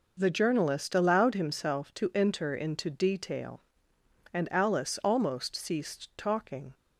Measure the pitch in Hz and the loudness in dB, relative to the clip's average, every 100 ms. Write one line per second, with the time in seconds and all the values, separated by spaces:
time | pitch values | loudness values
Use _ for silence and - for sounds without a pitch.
0 | _ - 190 170 220 247 160 139 - 190 | _ 0 0 2 2 4 2 0 0 2
1 | 180 180 240 214 156 147 156 143 143 - | 4 6 4 2 -4 -2 -2 -2 -6 -4
2 | 208 202 202 - 151 139 156 151 165 139 | 0 2 2 2 -4 -2 -4 -4 -6 0
3 | 185 190 - 135 120 120 _ _ _ _ | 0 0 -6 -6 -6 -12 _ _ _ _
4 | _ _ - 175 170 180 208 170 139 - | _ _ -6 -4 0 2 2 0 -2 -2
5 | 196 247 180 127 - - - 160 143 - | 0 2 0 -2 -6 -8 -4 -4 -4 -12
6 | - - 208 214 - 135 139 - _ | -16 -8 -4 -4 -4 -12 -12 -18 _